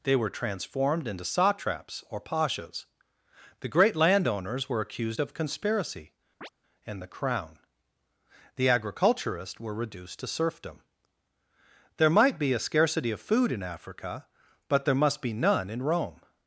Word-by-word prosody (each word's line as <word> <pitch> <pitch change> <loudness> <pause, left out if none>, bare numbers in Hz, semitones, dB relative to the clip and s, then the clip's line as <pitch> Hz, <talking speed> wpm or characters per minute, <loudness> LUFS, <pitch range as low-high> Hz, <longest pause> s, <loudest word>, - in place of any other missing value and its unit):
They 135 0 +4
were 115 -5 +1
transformed 135 - -2
into 95 -4 -6
satraps 195 - 0
or - - -6
pashas. - - -3 0.7
The - - -6
great 205 +4 +6
landowners 135 - +2
were 120 -5 -1
accused 115 +2 -4
of 145 - -2
conspiracy, 165 - -3 0.7
and 100 -3 -8
the 90 - -11
crown. 95 - -4 1.0
The 130 0 +3
agriculturists 105 -4 +1
were 110 -2 -6
reduced 105 -6 -8
to - - -7
serfdom. 165 0 -3 1.2
There 155 -1 +6
might 230 - +6
be 140 -4 +1
a 115 - 0
scarcity 155 -7 +2
of 110 - -6
food 240 +3 +2
in 100 - -3
Africa, 90 -2 -9 0.4
but 140 -1 +2
there 140 - +4
must 150 +2 +2
be 120 -4 -3
none 105 -3 +2
in 120 +3 -5
Rome. 160 +4 -1
130 Hz, 140 wpm, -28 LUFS, 105-160 Hz, 1.2 s, great